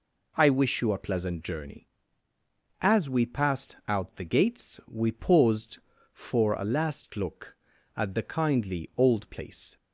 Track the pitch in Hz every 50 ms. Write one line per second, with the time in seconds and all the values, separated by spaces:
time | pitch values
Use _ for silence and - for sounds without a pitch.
0 | _ _ _ _ _ _ _ - 156 147 131 131 139 127 - - 127 110 101 95
1 | - - 98 90 87 90 87 82 - - 85 76 73 71 - - _ _ _ _
2 | _ _ _ _ _ _ _ _ _ _ _ _ _ _ _ _ - 190 226 214
3 | 156 139 127 123 120 117 - 139 147 143 139 - - - - - _ - 104 98
4 | 92 - _ - 90 82 - 135 180 233 240 - - - - - _ - - 110
5 | 113 113 113 _ - - 180 165 127 113 110 110 - _ - - _ _ _ _
6 | _ _ _ - - - - 120 110 104 104 - 98 104 120 147 160 156 147 -
7 | - _ - 107 95 82 - _ - - _ _ _ _ _ _ _ _ _ -
8 | 110 101 92 110 - - - 160 160 151 143 123 104 95 92 85 80 - _ -
9 | 131 131 120 104 - _ - - - - - - - - - _ _ _